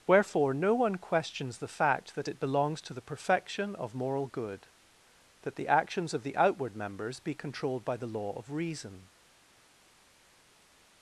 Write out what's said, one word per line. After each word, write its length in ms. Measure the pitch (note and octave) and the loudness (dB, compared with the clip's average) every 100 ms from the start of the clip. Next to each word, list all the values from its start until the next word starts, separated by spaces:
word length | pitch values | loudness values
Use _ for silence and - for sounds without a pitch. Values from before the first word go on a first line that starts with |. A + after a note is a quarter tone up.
| - | 8
Wherefore 460 | F#3+ G3+ E3+ C#3 | 8 8 2 4
no 200 | C3+ F#3+ | 4 4
one 220 | A#3+ A#3 | 4 2
questions 640 | F#3 - E3 - - C3 A#2 | 0 0 0 0 -6 -8 -6
the 80 | - | -10
fact 480 | - C#3 C3 - | 2 4 4 -2
that 140 | - C#3+ | -6 -6
it 140 | - | -4
belongs 400 | C#3+ C#3 D3 D#3+ | 0 2 2 -2
to 120 | - | -8
the 60 | B2 | -12
perfection 760 | - C#3+ - F#3 - - G3+ G3 | -10 -8 2 2 2 -6 -4 -4
of 180 | A#2+ | -6
moral 320 | B2+ C3 C#3 C3+ | -4 -2 -2 -2
good, 420 | C#3 A2 G2 - _ _ _ _ _ _ _ | -4 -6 -6 -12 _ _ _ _ _ _ _
that 140 | - C3+ | -10 -6
the 120 | C#3 | 2
actions 460 | D3 - - E3 | 2 2 -4 -2
of 80 | D3 | -4
the 140 | B2+ - | -2 4
outward 400 | F#3 F#3 B2 G#2+ | 4 4 -6 -6
members 440 | G#2 G2 A2 B2+ | -8 -6 -8 -6
be 140 | B2 | -8
controlled 500 | A2 D3+ - C#3+ B2+ | -6 -8 -4 -2 -2
by 120 | A2 A#2+ | -4 -4
the 120 | A#2+ | -4
law 260 | A2 G#2 G2 | -4 -4 -6
of 140 | B2 | -6
reason. 520 | D3 E3+ D3+ G#2+ F#2+ F#2 _ _ _ _ _ _ _ _ _ _ _ _ _ _ _ _ _ _ _ | -4 -4 -6 -10 -16 -20 _ _ _ _ _ _ _ _ _ _ _ _ _ _ _ _ _ _ _